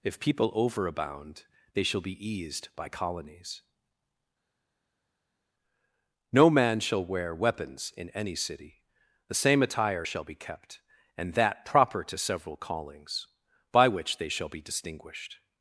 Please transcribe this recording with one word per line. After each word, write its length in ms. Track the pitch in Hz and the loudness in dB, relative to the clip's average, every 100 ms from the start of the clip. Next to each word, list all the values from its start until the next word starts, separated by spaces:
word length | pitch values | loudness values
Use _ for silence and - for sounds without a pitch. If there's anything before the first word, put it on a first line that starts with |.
If 160 | 101 - | -6 -2
people 320 | 151 - 110 | -2 0 0
overabound, 920 | 110 120 113 90 76 73 71 76 76 _ _ _ | 2 0 0 -4 -4 -6 -8 -14 -18 _ _ _
they 100 | - | -2
shall 180 | 95 101 | -2 -2
be 260 | 92 92 107 | -6 -8 -8
eased 420 | 104 80 - - | -8 -8 -10 -12
by 140 | - 78 | -12 -10
colonies. 720 | - 87 87 76 80 87 - _ _ _ _ _ _ _ _ _ _ _ _ _ _ _ _ _ _ _ _ _ _ _ _ _ _ _ | -4 -4 -4 -10 -16 -14 -16 _ _ _ _ _ _ _ _ _ _ _ _ _ _ _ _ _ _ _ _ _ _ _ _ _ _ _
No 160 | 127 165 | 8 10
man 320 | 147 120 110 | 8 4 2
shall 240 | - 104 | 0 -2
wear 300 | 90 92 87 | 0 -2 -4
weapons 580 | 82 117 - 69 67 - - | 0 0 0 -10 -8 -12 -10
in 140 | 87 | -10
any 260 | 101 104 82 | -6 -6 -6
city. 480 | - 76 73 _ _ _ _ _ _ | -8 -10 -16 _ _ _ _ _ _
The 60 | |
same 280 | - 139 143 | 2 4 6
attire 440 | 127 - 107 90 | 4 2 0 0
shall 200 | 82 90 | -4 -8
be 120 | 78 | -10
kept, 460 | 78 - 80 _ - _ _ _ - | -14 -12 -14 _ -20 _ _ _ -8
and 160 | 87 | -2
that 320 | 82 110 - | 2 2 0
proper 380 | - 143 127 98 | 4 6 6 2
to 140 | 80 - | -8 -6
several 400 | - 90 - 76 | -4 -4 -6 -12
callings, 680 | - 80 73 73 76 - - _ _ _ _ | -8 -8 -8 -16 -10 -12 -12 _ _ _ _
by 180 | 120 127 | 6 6
which 300 | 95 78 - | 4 -6 -6
they 100 | 80 | -6
shall 200 | - 80 | -6 -6
be 120 | 80 | -10
distinguished. 800 | - - 87 78 80 - - - _ _ | -8 -8 -8 -12 -14 -16 -16 -18 _ _